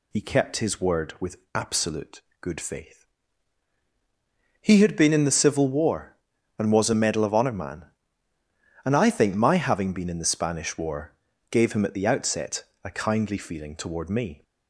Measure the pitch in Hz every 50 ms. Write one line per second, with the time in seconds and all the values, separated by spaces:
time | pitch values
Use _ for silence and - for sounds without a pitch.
0 | _ _ _ 113 - - - 135 - - - - 117 104 - - 92 92 85 80
1 | 80 80 - - 92 90 - _ _ _ _ 110 107 - - - - 85 78 73
2 | - _ - - _ _ _ _ - 90 82 - - - 76 69 - - - _
3 | _ _ _ _ _ _ _ _ _ _ _ _ _ _ _ _ _ _ _ _
4 | _ _ _ _ _ _ _ _ _ _ _ _ _ - 214 196 208 202 151 -
5 | 156 151 156 151 147 139 - - - 147 143 143 143 131 131 147 165 147 98 78
6 | - - _ _ _ _ _ _ _ _ _ - 107 107 110 110 107 107 117 110
7 | 110 110 104 110 107 104 101 110 123 135 110 95 80 67 71 78 - _ _ _
8 | _ _ _ _ _ _ _ _ _ _ _ _ _ _ _ - _ 131 139 147
9 | 202 233 226 - 113 101 90 101 113 135 175 185 139 135 110 92 98 95 87 95
10 | 90 87 85 85 82 - - - 85 82 85 80 78 - - - 82 80 73 73
11 | 78 - _ _ _ _ _ _ _ _ - 120 117 110 - 110 101 - - 98
12 | 95 110 135 - - - - 82 73 - - - - _ _ _ _ 98 - -
13 | - 110 107 110 107 101 104 95 - - 87 78 76 76 78 - - 85 82 82
14 | 80 85 101 120 123 90 73 _ _ _ _ _ _